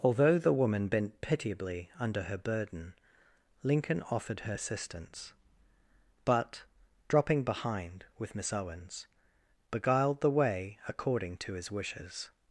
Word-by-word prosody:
Although 140 +7 +7
the 165 - +5
woman 105 -7 +3
bent 105 0 0
pitiably 95 - -3
under 110 -5 -1
her 95 +3 -5
burden, 95 -4 -4 0.7
Lincoln 150 +4 +2
offered - - -3
her - - -4
assistance, - - -7 0.9
but, - - +2 0.5
dropping 150 -1 +5
behind 95 -6 -4
with - - -8
Miss - - -2
Owens, 90 -3 -6 0.6
beguiled 135 +2 +3
the 150 - +6
way 105 -9 +2
according 110 -9 -2
to 105 - -6
his 90 -1 -7
wishes. 100 -2 -6
110 Hz, 120 wpm, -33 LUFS, 95-135 Hz, 0.9 s, Although